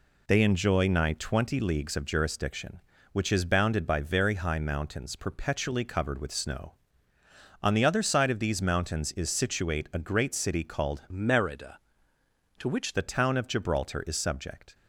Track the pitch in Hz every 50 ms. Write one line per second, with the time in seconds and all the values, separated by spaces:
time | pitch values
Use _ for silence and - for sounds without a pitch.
0 | _ _ _ _ _ - 101 107 110 107 98 87 98 104 95 92 92 95 92 85
1 | 80 78 80 - - - - 113 120 117 139 131 113 90 80 76 71 - - 78
2 | 73 - - 78 78 78 - - - 67 - - - - - 90 _ _ _ _
3 | _ _ _ 101 95 - 107 95 85 85 98 95 104 110 110 104 82 80 78 76
4 | 73 78 90 92 98 104 107 90 85 87 80 80 76 76 73 71 76 73 - 71
5 | 65 76 - - - 98 - - - - 139 - - 147 123 123 120 - - -
6 | 73 71 69 67 73 71 - - - - 67 - - - _ _ _ _ _ _
7 | _ _ _ _ _ _ - - - - - - - 104 107 110 120 147 175 220
8 | 214 - - 143 135 131 123 104 110 110 107 92 95 92 87 87 87 - 82 78
9 | 78 - - - 85 - - - - - - - 92 82 78 76 73 - - 87
10 | 76 - 92 107 131 135 - - - 98 82 85 80 - - - 76 71 73 73
11 | - _ 90 95 104 113 127 123 101 82 71 71 71 64 - - _ _ _ _
12 | _ _ _ _ _ _ _ _ _ _ _ _ - 127 165 254 - - - 98
13 | 92 - - - 127 131 131 127 110 - - 113 - 90 80 67 65 - - -
14 | - - - - - 85 71 67 - - - - - - - _ _